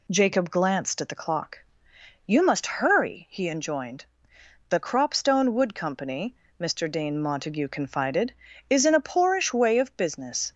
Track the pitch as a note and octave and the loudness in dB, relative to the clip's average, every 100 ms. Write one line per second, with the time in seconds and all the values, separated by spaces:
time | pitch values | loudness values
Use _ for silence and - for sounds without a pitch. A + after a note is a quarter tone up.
0 | - F#3 G3 F#3+ F3 F3+ F#3+ F#3+ - - | -2 2 4 2 0 2 2 0 -4 -6
1 | D3+ - - D#3 - - _ _ _ - | -8 -8 -2 -4 -4 -18 _ _ _ -20
2 | - _ - A#3 F#4 G#3+ - - C#4 G4+ | -20 _ 0 4 4 2 -2 -2 2 4
3 | D3 G2 - - F3 D#3+ D3+ C#3+ B2 C3 | 2 -6 -16 -6 -4 -4 -4 -4 -6 -12
4 | - _ _ - - _ _ E3+ - B3 | -18 _ _ -20 -20 _ _ -2 2 0
5 | D4 - - C4+ C4 A3+ C4 - D#3+ C3+ | 2 2 2 4 4 2 0 -2 -6 -6
6 | C3+ C3+ A3+ _ _ _ E3+ - D#3+ D#3+ | -6 -6 -6 _ _ _ -6 -2 -2 -2
7 | D3+ D3 D3+ C#3+ D#3 D3+ C#3 - C#3 C#3+ | -2 -2 -2 -2 -4 -4 -4 -4 -4 -2
8 | C3+ D3+ B3 _ - - _ C4+ D4 D#4 | 0 0 -2 _ -20 -20 _ 4 4 4
9 | - F4+ F4+ F#4+ - A#3+ A#3 A#3 C4 - | 2 2 2 2 -2 2 2 2 0 -2
10 | E3+ - B2+ A#2 - | -4 -4 -10 -6 -6